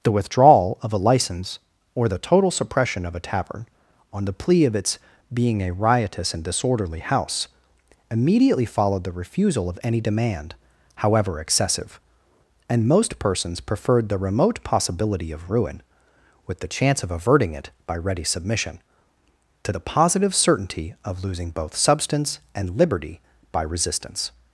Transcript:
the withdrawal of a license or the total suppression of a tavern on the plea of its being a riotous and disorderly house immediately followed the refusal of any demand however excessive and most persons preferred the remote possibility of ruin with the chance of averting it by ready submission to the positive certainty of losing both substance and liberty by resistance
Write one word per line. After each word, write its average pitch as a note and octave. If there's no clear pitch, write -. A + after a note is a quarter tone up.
the A#2+
withdrawal G#2+
of A2
a F#2+
license G2+
or A#2
the F#2
total F#3
suppression A#2+
of E2+
a F2
tavern -
on G2+
the F#2+
plea F3
of A2
its -
being A#2+
a F2+
riotous G#2+
and D#2+
disorderly F2+
house -
immediately E3
followed G2
the F#2
refusal F#2+
of F2
any A#2
demand G#2+
however G#2
excessive -
and A#2
most F#3+
persons F2+
preferred A2+
the G2+
remote G#2+
possibility G2
of E2
ruin F#2+
with F#2
the F2+
chance C3+
of F2+
averting F#2
it C#2+
by F2
ready F2
submission F2
to -
the F2+
positive F#3+
certainty F#2+
of F#2
losing F2
both D#2+
substance D3
and F#2+
liberty F#2
by D#2+
resistance -